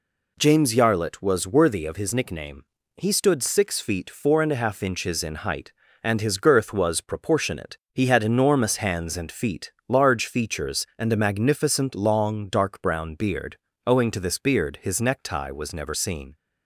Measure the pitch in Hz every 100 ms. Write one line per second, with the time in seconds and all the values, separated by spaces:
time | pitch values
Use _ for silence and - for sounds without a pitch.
0 | _ _ _ _ 147 156 143 113 117 95
1 | 80 - 98 92 92 127 160 101 78 82
2 | 98 120 123 82 73 69 _ _ _ -
3 | 190 - 202 156 - - 202 - - 95
4 | - - 147 156 156 131 117 95 95 90
5 | 92 82 82 78 101 73 - _ _ _
6 | 113 113 110 98 160 127 - 104 85 80
7 | - - - 156 - 73 - - _ -
8 | 127 120 107 120 135 143 107 - 104 87
9 | 82 87 80 - 120 78 - _ - 131
10 | 139 117 - 123 113 - 69 69 - -
11 | 113 107 104 101 123 147 151 - 135 -
12 | 107 107 107 107 104 104 98 - 92 82
13 | 80 80 107 73 - - _ _ - 127
14 | 117 101 90 - 143 123 73 - - 87
15 | 117 139 - 80 67 69 73 82 71 76
16 | - 80 67 71 _ _